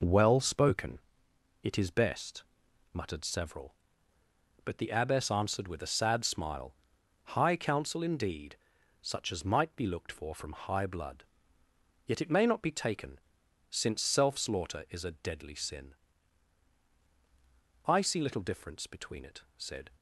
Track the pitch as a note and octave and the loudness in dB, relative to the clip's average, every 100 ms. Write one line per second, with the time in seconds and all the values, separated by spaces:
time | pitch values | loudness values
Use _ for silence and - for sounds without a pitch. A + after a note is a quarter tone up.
0 | F2 G2 G#2+ C3 - - C#3+ - C#2 B1 | 8 8 10 8 4 4 4 4 -4 -12
1 | _ _ _ _ _ _ G#2 - F#2+ - | _ _ _ _ _ _ -2 0 0 2
2 | G#2+ - - - - _ _ _ _ F2 | 2 0 -10 -14 -20 _ _ _ _ -10
3 | - D2+ - - D#2+ D2 C#2 _ _ _ | -6 -8 -4 -4 -4 -8 -14 _ _ _
4 | _ _ _ _ _ _ - - A2+ A2 | _ _ _ _ _ _ -8 -4 0 2
5 | B2+ C3+ - G#2 G#2 - F#2+ D#2+ - - | 2 2 2 0 0 -4 -6 -8 -4 0
6 | A2 A#2 A2+ - D#2 C#2+ B1+ _ _ _ | 2 2 0 -2 -4 -6 -10 _ _ _
7 | _ _ - - D#3 F3 - C#3+ D3+ E3+ | _ _ -6 2 2 2 0 0 0 -4
8 | E3+ D#3+ G2+ D2+ D2 - _ _ _ _ | -2 0 -2 -4 -10 -18 _ _ _ _
9 | - - - F2 F#2+ A#2+ D#3+ - G#2 E2+ | -8 -6 -4 -4 0 2 2 -2 -2 -2
10 | - - D2+ D#2 D2+ D2 - G2 G2 F2 | -8 -10 -8 -8 -10 -10 -2 -2 -2 -4
11 | C#2+ C#2 - _ _ _ _ _ _ _ | -8 -10 -20 _ _ _ _ _ _ _
12 | - A2+ D#3+ F#3 A#3 A3+ D#3+ - A#2+ G#2 | -6 -4 2 4 4 2 -2 -2 -4 -4
13 | C2+ C2+ _ _ _ _ _ - A#2+ G#2 | -8 -16 _ _ _ _ _ -2 0 0
14 | - - C#3 C#3 - G2+ E2 D2+ - F2 | 0 4 4 2 -2 -2 -2 -8 -8 -8
15 | F2+ D#2+ - D#2 D2 D2 - D2 C2+ - | -8 -6 -8 -8 -10 -8 -8 -8 -14 -20
16 | _ _ _ _ _ _ _ _ _ _ | _ _ _ _ _ _ _ _ _ _
17 | _ _ _ _ _ _ _ _ - F3+ | _ _ _ _ _ _ _ _ 4 4
18 | F#3+ F3 C#3 A#2 F2+ F2+ - D2+ - - | 4 0 0 0 -2 -4 -8 -12 -12 -10
19 | - D2 C2+ - - _ - C2+ - - | -12 -12 -12 -18 -20 _ -10 -10 -12 -18